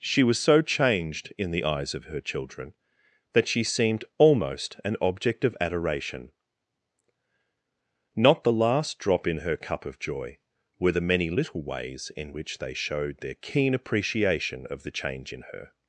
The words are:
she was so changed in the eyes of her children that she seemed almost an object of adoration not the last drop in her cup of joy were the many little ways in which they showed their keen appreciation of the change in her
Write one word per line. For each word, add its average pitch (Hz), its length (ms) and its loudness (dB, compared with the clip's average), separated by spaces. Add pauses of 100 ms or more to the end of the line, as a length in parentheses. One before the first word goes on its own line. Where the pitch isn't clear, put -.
she - 200 4
was 117 160 4
so 156 240 6
changed 98 720 0
in 92 140 -2
the 85 120 0
eyes 71 300 -2
of 69 120 -10
her 78 140 -8
children 67 540 -8 (600)
that 117 140 4
she 120 160 -2
seemed 110 400 0 (140)
almost 101 680 4
an 104 160 -2
object 95 460 0
of 117 160 2
adoration 82 680 -2 (1800)
not 127 280 6
the 120 80 6
last 117 460 2
drop 92 300 0
in 82 100 0
her 78 180 -2
cup - 300 -8
of 71 140 -12
joy 67 400 -8 (400)
were 90 140 4
the 87 80 2
many 87 280 2
little 92 320 -4
ways 65 540 -10
in 76 180 -12
which - 280 -10
they 65 160 -8
showed 73 460 -4
their 67 140 -8
keen 135 380 -2
appreciation 98 920 -2
of 71 160 -8
the 76 80 -8
change 67 420 -8
in 64 120 -12 (100)
her - 180 -16 (180)